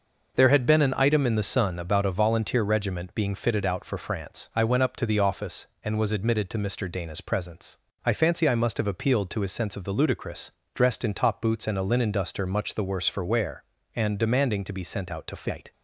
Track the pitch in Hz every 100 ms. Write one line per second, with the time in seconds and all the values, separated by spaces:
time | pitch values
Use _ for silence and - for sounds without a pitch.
0 | _ _ _ - 131 139 123 156 139 135
1 | 139 151 131 110 - 131 101 87 87 101
2 | 98 92 107 113 107 123 104 107 98 90
3 | 90 - 101 98 - 107 95 92 - 95
4 | - 87 78 - - 113 113 123 131 -
5 | 110 104 98 95 95 - - _ 107 107
6 | 107 104 110 107 98 107 101 - 92 90
7 | 82 78 - 104 87 80 - - _ _
8 | - 110 160 170 151 117 117 - 101 92
9 | 143 117 95 110 98 - 104 101 92 101
10 | 147 120 - - - _ _ - 123 -
11 | 110 98 120 - 117 113 - 98 95 123
12 | 113 101 92 - 92 101 - - 95 95
13 | - - 90 117 87 69 _ _ _ -
14 | 107 104 113 127 139 104 98 95 90 107
15 | 90 82 - 95 - 78 - _